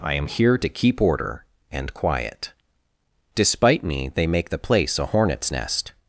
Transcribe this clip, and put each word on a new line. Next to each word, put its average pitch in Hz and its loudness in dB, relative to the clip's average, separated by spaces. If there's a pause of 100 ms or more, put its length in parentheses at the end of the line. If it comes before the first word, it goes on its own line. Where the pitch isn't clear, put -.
I 76 -2
am 71 -2
here 120 4
to - -2
keep - 2
order 67 0 (260)
and 67 -6
quiet. 65 -4 (840)
Despite 117 2
me 67 -4
they 82 0
make 85 0
the 85 -4
place - 0
a 71 -2
hornets' 107 0
nest. - -6 (160)